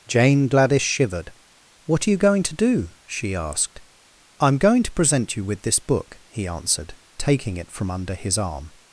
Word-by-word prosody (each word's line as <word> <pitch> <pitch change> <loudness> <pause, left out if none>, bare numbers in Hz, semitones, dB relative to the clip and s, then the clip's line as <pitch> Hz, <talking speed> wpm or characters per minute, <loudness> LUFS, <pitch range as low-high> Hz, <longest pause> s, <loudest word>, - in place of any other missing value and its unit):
Jane 135 +3 +4
Gladys 135 +1 +4
shivered. 95 - -1 0.5
"What 160 +4 0
are - - +4
you 200 - +3
going 200 0 +3
to 155 - -3
do?" 220 - 0
she 95 -2 -5
asked. 80 -5 -2 0.6
"I'm 140 -1 +4
going 225 - +5
to - - -6
present 145 - +2
you 105 - -7
with 105 0 -6
this - - +3
book," - - -4
he 100 -3 -8
answered, 85 -3 -2 0.2
taking 130 -9 -1
it 85 - -12
from 95 -4 -6
under 95 +1 -7
his 95 +1 -1
arm. 80 -7 -6
125 Hz, 180 wpm, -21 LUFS, 95-150 Hz, 0.6 s, going